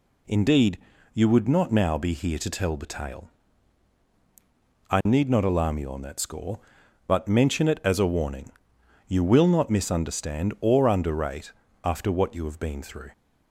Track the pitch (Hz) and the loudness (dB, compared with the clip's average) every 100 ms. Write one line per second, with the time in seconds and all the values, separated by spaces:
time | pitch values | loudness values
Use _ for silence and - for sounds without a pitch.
0 | _ _ - 104 101 147 110 90 _ _ | _ _ -4 0 4 4 4 0 _ _
1 | _ - 107 117 107 170 156 107 87 78 | _ 0 4 4 4 0 2 2 2 0
2 | 87 82 90 78 - - 90 76 - - | -2 -4 -4 -4 -6 -4 -4 -4 -10 -12
3 | 71 62 - _ _ _ _ _ _ _ | -12 -12 -18 _ _ _ _ _ _ _
4 | _ _ _ _ _ _ _ _ _ 95 | _ _ _ _ _ _ _ _ _ 0
5 | 101 131 139 120 98 87 80 76 69 67 | 2 2 2 2 2 0 0 -4 -8 -10
6 | 69 - - 78 78 104 _ _ _ _ | -12 -12 -12 -10 -10 -12 _ _ _ _
7 | - 92 - 107 135 - 156 - 98 92 | -2 -2 2 4 4 2 0 0 0 2
8 | 92 87 73 67 67 _ _ _ _ _ | 0 0 -2 -6 -14 _ _ _ _ _
9 | _ 92 87 127 175 170 143 104 - 85 | _ 0 6 6 6 2 2 0 0 -2
10 | 78 - 80 76 98 - 110 131 131 98 | -2 -6 -6 -4 -4 -2 2 4 4 2
11 | 85 78 73 73 - _ _ _ 87 82 | 0 -2 -4 -8 -16 _ _ _ -4 -2
12 | 104 87 95 85 78 76 80 71 69 73 | -2 0 -2 -2 -8 -6 -8 -8 -12 -16
13 | 69 _ _ _ _ | -18 _ _ _ _